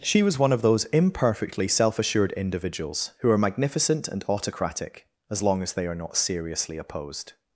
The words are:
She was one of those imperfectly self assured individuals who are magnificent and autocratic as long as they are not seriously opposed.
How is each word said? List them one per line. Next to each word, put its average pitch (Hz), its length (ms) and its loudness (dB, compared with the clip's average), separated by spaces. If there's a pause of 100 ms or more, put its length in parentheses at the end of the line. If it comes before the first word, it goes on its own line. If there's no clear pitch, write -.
She 208 200 4
was 185 160 2
one 135 120 6
of 120 100 2
those 110 240 6
imperfectly 131 800 2
self - 320 2
assured 104 340 2
individuals 90 840 -4
who 123 100 2
are 107 80 6
magnificent 139 720 0
and - 200 -6
autocratic 95 800 -4 (220)
as 101 140 -4
long 95 180 2
as 90 120 -6
they 90 140 -2
are 85 80 -4
not 85 220 -6
seriously 82 600 -4
opposed. 76 560 -10 (220)